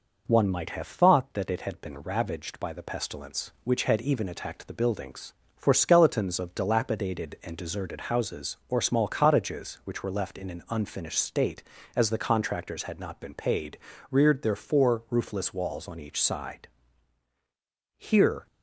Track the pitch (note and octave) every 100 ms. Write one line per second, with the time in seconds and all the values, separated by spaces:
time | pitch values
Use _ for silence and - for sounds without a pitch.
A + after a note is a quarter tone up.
0 | _ _ - A2+ G2+ F2+ E2+ - D#2+ -
1 | F3+ D3 - - F#2+ F2+ - F2+ D#2+ C#2
2 | E2+ G2+ G#2 E2 - - E2+ E2 - -
3 | - D2 C#2 - - _ - B2 - A2
4 | C#3 C3 F#2+ F2 E2+ - - F2+ A#2+ G#2
5 | C2+ - - _ _ _ - B2+ - F3
6 | E3 - G2 F2 F2+ - G2 A2+ A2+ G#2
7 | F#2+ F2 D#2 - F2+ E2 E2+ G2 F2+ D#2
8 | - A#2+ A2 D#2 C#2 - _ B2 - A#2
9 | G#2+ - D3+ C#3 - D2 - - - -
10 | G2 G2 F#2+ - F#2 F2 - A2+ G2+ -
11 | D#2+ - - - A2+ - - - - -
12 | A2+ A2+ - A2+ G#2+ F#2 - E2 - E2
13 | F2+ - C#2+ D2 C3 F#2+ D2+ - - -
14 | - C3+ D3+ C3+ A2+ G2+ - D3 C3 A2+
15 | - A#2+ - G2+ - F#2+ F2+ D2+ - E2
16 | D2 - - D#2 C2+ - - _ _ _
17 | _ _ _ _ _ _ _ _ _ _
18 | - G#3+ C#3 C#2 - _